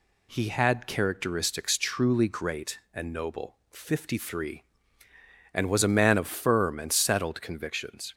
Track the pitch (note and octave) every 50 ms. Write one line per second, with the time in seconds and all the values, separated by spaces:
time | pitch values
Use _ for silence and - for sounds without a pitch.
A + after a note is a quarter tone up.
0 | _ _ _ _ _ _ - B2+ A2+ G#2 - - B2 B2 B2 A#2 - - - -
1 | G2+ F#2+ F#2 - - F#2 F2 E2+ D#2+ - - - - - - - - - - -
2 | B2 B2 B2 A#2 A#2 G2+ - - - F2 E2 D2 D2+ - - - _ _ _ F2
3 | E2 E2+ E2 E2 E2 E2 D#2+ - C2+ C2 _ _ _ _ - - - - D#3 D3+
4 | - - A#2+ G#2+ - - - E2+ D#2+ D2 D2+ D2+ _ _ _ _ _ _ _ _
5 | - _ _ - - - - - _ - - - F#2+ F2+ G2+ G#2 G#2+ G2+ G#2 G#2
6 | G#2+ A2 G#2+ G2+ E2+ - - - - B2+ A#2 A2 G2 E2+ D2 D2+ D2+ D#2 - -
7 | - - G#2 G2+ F2+ E2 D#2+ - - - E2+ D2+ D2+ D#2 - - - - - -
8 | - - -